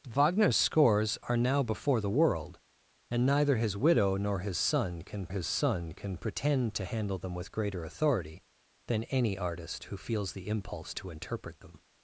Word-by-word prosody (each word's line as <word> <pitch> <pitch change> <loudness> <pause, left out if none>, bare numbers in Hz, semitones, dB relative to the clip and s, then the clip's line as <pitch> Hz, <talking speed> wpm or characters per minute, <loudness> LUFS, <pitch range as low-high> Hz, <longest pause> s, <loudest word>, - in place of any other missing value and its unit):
Wagner's 160 - +4
scores 110 -8 +4
are 120 - +2
now 130 +4 +3
before 120 +1 0
the 100 - -2
world; - - +1 0.5
and 120 0 +2
neither 140 0 +4
his 110 -3 0
widow 100 - +4
nor 100 -1 -1
his 90 -1 -3
son 85 0 +1
can 100 -4 -7
his 90 -2 -4
son 85 -2 0
can 95 -3 -7
pretend 120 +3 0
to 95 -3 -2
handle 100 -1 -3
them 90 0 -6
with 90 +1 -7
greater 100 -6 -3
authority 90 - -1 0.5
than 115 -2 0
any 120 -7 0
artist 85 -3 -5
who 100 - -8
feels 105 -1 -3
the 95 0 -10
impulse 105 -2 -5
to 95 -2 -6
interpret 80 - -8
them. - - -19
105 Hz, 175 wpm, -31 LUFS, 95-120 Hz, 0.5 s, Wagner's